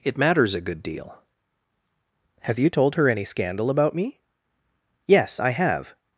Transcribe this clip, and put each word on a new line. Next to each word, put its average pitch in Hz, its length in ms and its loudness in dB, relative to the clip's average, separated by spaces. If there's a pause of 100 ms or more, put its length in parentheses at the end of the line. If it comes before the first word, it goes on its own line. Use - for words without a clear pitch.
"It 127 140 -4
matters 139 380 4
a 87 60 -4
good 85 200 -8
deal. - 400 -12 (1200)
Have 113 160 -4
you 139 140 2
told 139 240 2
her 151 120 2
any 107 160 0
scandal 95 460 -4
about 147 240 0
me?" 202 260 -8 (840)
"Yes, 180 340 4
I 123 120 0
have." 120 440 -2 (240)